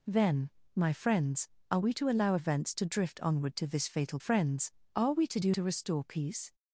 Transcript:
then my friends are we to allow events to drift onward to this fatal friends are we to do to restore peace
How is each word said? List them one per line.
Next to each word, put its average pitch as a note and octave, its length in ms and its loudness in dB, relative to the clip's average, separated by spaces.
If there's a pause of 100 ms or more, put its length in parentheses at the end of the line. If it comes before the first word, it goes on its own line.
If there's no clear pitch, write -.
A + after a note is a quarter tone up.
then F3+ 420 2 (260)
my E3 180 2
friends D3 540 0 (220)
are F#3 100 2
we A3 140 0
to C#4 160 0
allow G#3 260 2
events D3+ 400 0
to G3+ 100 -2
drift F3+ 360 -2
onward D3 360 0
to D#3 100 -4
this C#3+ 200 -2
fatal C#3+ 320 -4
friends C#3+ 540 0 (240)
are B3 180 2
we D#4+ 140 2
to - 120 -4
do F#3+ 180 2
to F#3+ 120 0
restore F3 400 -2
peace - 480 -6 (220)